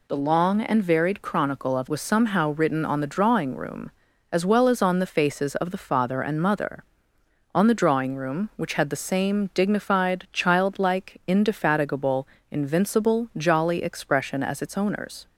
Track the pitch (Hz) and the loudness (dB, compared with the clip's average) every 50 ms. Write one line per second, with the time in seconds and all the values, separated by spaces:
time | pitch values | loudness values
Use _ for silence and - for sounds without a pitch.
0 | _ _ 147 143 139 147 160 165 175 185 202 214 226 - 208 226 196 175 165 160 | _ _ -4 -2 0 2 4 4 4 4 2 0 0 2 0 2 4 4 2 4
1 | 165 185 208 - - - - 175 147 139 139 - - 131 131 127 131 - 151 143 | 4 0 -2 -4 -8 -4 0 0 0 0 -2 -4 -2 -2 -2 -2 -2 -4 -4 -6
2 | - - 208 220 240 214 196 185 156 151 147 151 160 151 147 156 156 - 147 147 | -2 0 2 2 2 2 2 0 0 0 0 0 0 0 2 -2 -2 -2 -2 -2
3 | 147 143 - 185 196 226 247 214 151 131 - - 80 - - 50 - - _ _ | -4 -4 0 0 2 2 2 2 0 -2 -6 -6 -8 -10 -10 -12 -14 -14 _ _
4 | _ _ _ _ _ _ - 170 170 185 220 240 254 254 247 - 214 185 180 180 | _ _ _ _ _ _ -4 -2 2 2 4 4 4 4 2 2 2 2 2 0
5 | 185 - - 160 151 147 - - 147 139 - - 170 180 196 - - - 147 127 | -2 0 0 0 0 0 0 -2 -6 -4 -2 -4 -6 -4 -6 -10 -4 -2 0 0
6 | 123 120 131 131 - - 151 156 170 196 208 - - - - - _ _ _ _ | 0 0 -2 -4 -4 -4 -2 0 0 0 0 0 -4 -8 -8 -14 _ _ _ _
7 | _ _ _ _ _ _ _ _ _ _ _ 165 196 233 233 - 180 165 139 131 | _ _ _ _ _ _ _ _ _ _ _ 4 4 4 4 4 2 2 2 2
8 | 131 131 135 135 135 135 135 170 208 214 _ - 160 - - - 156 143 147 - | 0 -4 -6 -6 -6 -6 -4 -6 -6 -8 _ -8 -8 -4 -2 -2 -2 -2 -2 -8
9 | - - 190 185 190 196 202 208 202 185 _ - 185 196 208 202 - - 202 185 | -4 -4 -2 0 0 0 0 -2 -4 -2 _ 0 2 2 0 -2 0 0 0 2
10 | 185 185 185 180 - _ - - - 180 175 180 190 196 196 - 190 185 185 190 | 2 0 0 -4 -8 _ -8 -2 2 4 4 4 2 0 0 0 0 0 0 -2
11 | - - - - _ - 185 202 214 220 214 - - 160 151 156 147 139 143 139 | -4 -10 -20 -12 _ 0 2 2 2 2 0 0 0 2 2 2 0 -2 -2 -2
12 | 143 135 131 131 135 _ _ _ _ _ - 147 143 139 156 175 202 - - 220 | 0 0 0 -2 -4 _ _ _ _ _ -6 -4 -4 0 0 0 0 2 0 0
13 | 208 226 220 226 233 226 _ 160 147 170 160 160 160 170 175 170 - 175 - - | 2 2 0 0 -2 -6 _ -2 2 2 2 2 2 0 -2 -2 -4 -6 -8 -10
14 | - _ 147 135 - - - 139 131 - 147 - - - - 196 202 208 - - | -4 _ 0 0 0 -2 -4 -4 -4 -4 -4 -6 -8 -6 -4 -4 -2 -2 -4 -6
15 | - - - - - _ _ | -8 -12 -14 -18 -20 _ _